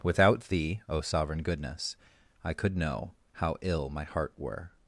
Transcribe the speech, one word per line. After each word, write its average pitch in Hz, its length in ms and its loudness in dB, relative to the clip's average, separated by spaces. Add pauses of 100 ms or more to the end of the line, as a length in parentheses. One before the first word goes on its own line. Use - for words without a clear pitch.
Without 95 460 6
thee, 87 400 0
O 78 120 2
sovereign 78 420 -2
Goodness, 73 520 -4 (480)
I 80 100 -4
could 95 220 -2
know 78 360 -2 (220)
how 80 280 0
ill 78 280 0
my 76 160 -6
heart 78 320 -4
were. 69 340 -8 (160)